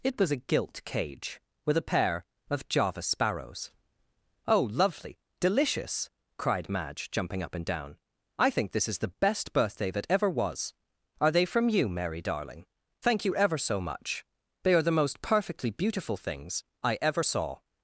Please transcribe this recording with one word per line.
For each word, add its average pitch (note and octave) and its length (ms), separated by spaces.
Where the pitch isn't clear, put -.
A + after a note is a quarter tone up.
It C4+ 160
was E3+ 120
a C3 100
gilt - 420
cage, D2+ 560
with D3+ 140
a D#3+ 100
pair G2 380
of C#3 180
Java G2 360
sparrows. E2+ 680
"Oh, F#3+ 240
lovely! E3+ 480
delicious!" G3+ 720
cried G2 320
Madge, E2 420
jumping F#2+ 320
up - 100
and E2+ 120
down. D2 320
"I A#3+ 100
think A2+ 220
this - 180
is G#3 80
the - 160
best - 400
birthday G#2 380
that G2+ 180
ever G3 180
was! A#2 460
Are D3+ 120
they F3 140
from A#3 240
you, G3 180
Mary, F2 340
darling? D2+ 440
Thank A#3 260
you G3 100
ever E3+ 240
so G2+ 200
much! - 460
They F#3 100
are E3 80
the D#3+ 160
most D3 240
perfectly G3 480
beautiful F3 480
things D2 460
I A#2+ 160
ever D#3 240
saw." C3 380